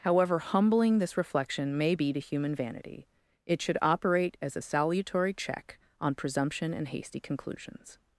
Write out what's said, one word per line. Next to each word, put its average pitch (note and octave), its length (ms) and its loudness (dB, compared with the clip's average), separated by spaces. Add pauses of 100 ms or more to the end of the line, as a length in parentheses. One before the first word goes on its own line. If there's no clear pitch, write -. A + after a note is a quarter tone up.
However F3 380 4
humbling A3 580 4
this F3+ 180 0
reflection C#3+ 640 -2
may D#3 160 4
be D3 220 2
to C#3 80 -2
human D3 340 -2
vanity, - 500 -8 (400)
it E3+ 160 0
should - 200 0
operate F3+ 600 2
as C#3 120 -6
a - 80 -6
salutary F3+ 720 0
check - 460 -10 (220)
on C#3+ 160 0
presumption D3 580 -2
and D3 140 -4
hasty - 320 -8
conclusions. - 800 -10 (200)